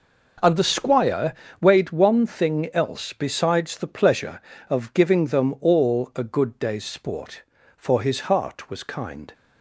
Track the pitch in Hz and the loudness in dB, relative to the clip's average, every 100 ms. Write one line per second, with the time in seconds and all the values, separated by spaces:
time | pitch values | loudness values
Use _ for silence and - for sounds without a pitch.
0 | _ _ _ - 180 165 - - 254 277 | _ _ _ 0 2 2 -2 -2 2 2
1 | 151 90 151 - - - 180 190 175 160 | 2 0 -4 -8 -20 2 4 4 2 2
2 | 196 233 233 - 160 156 160 175 143 - | 4 4 0 -2 -2 -2 -2 -2 -4 -6
3 | - - 143 - 165 170 165 - - - | -14 -8 -6 -2 0 0 -2 -10 -12 2
4 | 190 - - 85 - - - 135 117 - | 2 2 -6 -14 -20 -20 -4 -4 -2 0
5 | 170 185 151 143 131 - 170 170 123 120 | 4 2 2 0 0 0 2 4 2 0
6 | 123 - 117 147 127 - 117 107 - - | -4 -8 -4 -2 -2 -2 -6 -6 -10 -12
7 | - 80 - - _ _ _ _ - 123 | -10 -10 -10 -20 _ _ _ _ 0 0
8 | 127 127 - 190 76 - - - - - | 0 -4 -2 -2 -2 -14 -14 -14 -12 -10
9 | 101 71 73 - _ _ | -10 -12 -18 -20 _ _